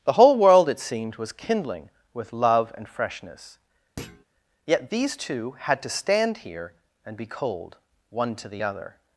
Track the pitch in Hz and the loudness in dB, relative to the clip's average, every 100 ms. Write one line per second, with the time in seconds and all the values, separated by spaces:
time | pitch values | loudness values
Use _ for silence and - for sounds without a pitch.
0 | - 135 262 254 196 185 156 120 - 113 | 0 8 8 8 8 8 6 -2 -6 -6
1 | 110 107 110 - - 220 143 87 - _ | -6 -8 -12 -12 -2 -2 -2 -10 -12 _
2 | _ 120 110 117 120 117 113 - 107 - | _ -12 -10 0 4 4 2 -10 -14 -6
3 | 107 - 92 - - - _ _ _ - | -6 -8 -16 -20 -20 -20 _ _ _ -16
4 | - - _ _ _ _ - 156 127 220 | -16 -20 _ _ _ _ -2 -2 0 -4
5 | 269 - - 131 117 - - 135 120 - | -4 -6 -8 -6 -8 -10 -4 -4 -4 -6
6 | - 208 226 214 98 82 85 _ _ _ | 0 0 0 -4 -12 -12 -12 _ _ _
7 | - 107 117 - 131 92 87 - _ _ | -16 -12 -12 -6 -6 -6 -12 -20 _ _
8 | _ 110 120 110 104 101 104 98 - _ | _ -6 -4 -6 -12 -6 -6 -6 -14 _
9 | _ | _